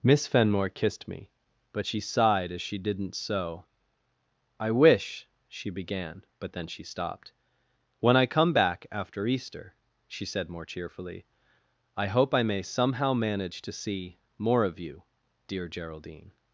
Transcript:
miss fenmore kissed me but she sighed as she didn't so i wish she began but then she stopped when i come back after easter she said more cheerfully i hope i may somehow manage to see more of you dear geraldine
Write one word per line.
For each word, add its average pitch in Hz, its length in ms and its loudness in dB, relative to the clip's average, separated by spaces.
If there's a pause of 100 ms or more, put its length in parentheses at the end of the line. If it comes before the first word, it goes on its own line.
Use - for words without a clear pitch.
miss 139 220 6
fenmore 104 440 2
kissed - 380 -2
me 92 220 -12 (440)
but 104 120 -4
she 110 140 -4
sighed 104 520 2
as 87 100 -8
she - 180 -6
didn't 95 340 -4
so 92 520 -6 (920)
i 110 120 -2
wish 127 560 4 (220)
she - 200 -10
began 90 540 -8 (160)
but 95 140 -8
then 85 140 -8
she - 160 -14
stopped - 500 -8 (640)
when 123 160 8
i 131 100 8
come 160 280 2
back 92 380 2
after 101 360 -4
easter 104 480 -4 (320)
she - 160 -10
said 92 240 -4
more 85 160 -10
cheerfully 90 600 -10 (720)
i 101 100 0
hope 127 260 4
i 123 100 4
may 101 180 0
somehow 131 520 0
manage 104 500 -2
to - 100 -10
see 92 460 -8 (180)
more 117 260 2
of 85 160 -2
you 82 240 -12 (440)
dear 92 200 -6
geraldine 80 640 -12 (220)